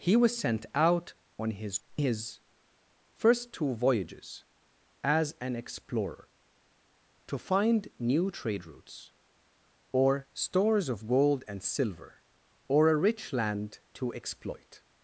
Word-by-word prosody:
He 185 +5 +4
was 240 0 +6
sent 110 - -1
out 170 +4 +3 0.2
on 110 0 -2
his 105 -1 -4
his 120 -7 -2 0.7
first 240 +1 +3
two 140 -7 -1
voyages 115 -7 -1 0.6
as 150 +1 +2
an 125 0 -3
explorer, 120 - -6 1.0
to - - -3
find 210 +3 +2
new 145 +11 +2
trade 105 - -5
routes, 80 - -16 0.8
or 135 +1 +3
stores 205 -1 +2
of 110 -4 -4
gold 135 +3 +3
and 100 -2 -8
silver 100 - -3 0.5
or 150 +3 +6
a 160 - +5
rich 210 0 +1
land 105 -3 -2 0.2
to 125 -2 -4
exploit. - - -9
135 Hz, 120 wpm, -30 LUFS, 110-175 Hz, 1.0 s, was